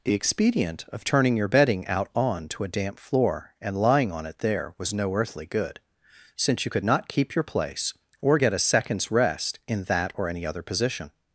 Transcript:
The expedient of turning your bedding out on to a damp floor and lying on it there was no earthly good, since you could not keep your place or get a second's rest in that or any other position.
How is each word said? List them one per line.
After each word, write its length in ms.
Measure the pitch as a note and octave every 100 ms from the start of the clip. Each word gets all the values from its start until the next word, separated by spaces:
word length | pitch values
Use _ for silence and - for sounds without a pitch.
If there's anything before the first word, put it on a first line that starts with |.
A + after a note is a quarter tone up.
The 100 | -
expedient 680 | G#2 - - A3 A#3 F2 E2 -
of 140 | -
turning 340 | - C#3 B2+ A2+
your 100 | G2+
bedding 380 | C3 C#3 F#2+ F2+
out 220 | F#2+ G2
on 320 | A#2 C3 F2+ D#2
to 140 | -
a 40 | G2
damp 300 | G#2 G2 -
floor 560 | - C3+ A2+ D#2 - _
and 180 | G#2 G2
lying 320 | A2+ C#3 A#2
on 140 | E2
it 140 | D#2+ -
there 340 | A2+ G2+ D2 -
was 140 | F2+
no 200 | G#2 G2+
earthly 320 | G2 A2+ -
good, 340 | D#2+ G#2+ F2+ - _ _ _ - -
since 300 | - - A#2+
you 60 | -
could 160 | G2+
not 260 | G2 C#3 -
keep 260 | - C#3
your 80 | E3+
place 520 | D3+ G#2 D2 C#2 - - _ _
or 160 | C3+ D3+
get 160 | B2+
a 80 | F#2+
second's 500 | - A#2+ - G#2 -
rest 500 | A2+ A#2 D#2 - - -
in 160 | G#2+
that 280 | F#2+ F2+ F2+ -
or 120 | F2+
any 180 | F2 E2+
other 160 | E2
position. 500 | - - B2 - D2+ _ _